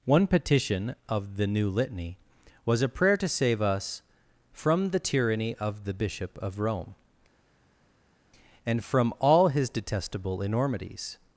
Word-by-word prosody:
One 150 +9 +6
petition 135 - +1
of 100 -2 -4
the 105 - +1
new 105 0 0
litany 95 -5 -3 0.5
was 115 +1 +2
a 135 - +3
prayer 190 +10 +4
to 195 -1 -2
save 120 -8 +1
us 100 -1 -1 0.5
"from 170 +5 +1
the 190 0 +1
tyranny 115 -6 0
of 105 0 -5
the 100 0 -5
bishop 100 -2 -5
of 100 0 -6
Rome, 105 -4 -3 1.7
and 115 -2 0
from 120 +1 +2
all 160 +7 +8
his 140 -5 0
detestable 95 -3 -5
enormities." 110 -1 -3
115 Hz, 135 wpm, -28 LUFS, 100-135 Hz, 1.7 s, all